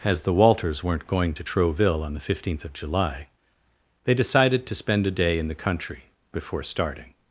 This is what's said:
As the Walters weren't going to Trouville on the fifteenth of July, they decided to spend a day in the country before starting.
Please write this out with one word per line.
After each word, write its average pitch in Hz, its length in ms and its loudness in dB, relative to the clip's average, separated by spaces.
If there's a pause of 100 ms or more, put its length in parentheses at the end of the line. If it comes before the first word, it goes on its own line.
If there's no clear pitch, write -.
As 95 180 0
the 95 120 0
Walters 90 500 4
weren't 85 220 -2
going 87 300 0
to 80 100 -10
Trouville 82 640 2
on 76 100 -6
the 73 80 -8
fifteenth - 440 -4
of 73 100 -12
July, 76 540 -4 (760)
they 127 80 2
decided 127 540 2
to 107 80 -6
spend 104 320 0
a 95 40 2
day 85 280 2
in 80 80 -2
the 78 80 -4
country - 560 -4 (220)
before 76 300 -6
starting. 78 520 -6 (160)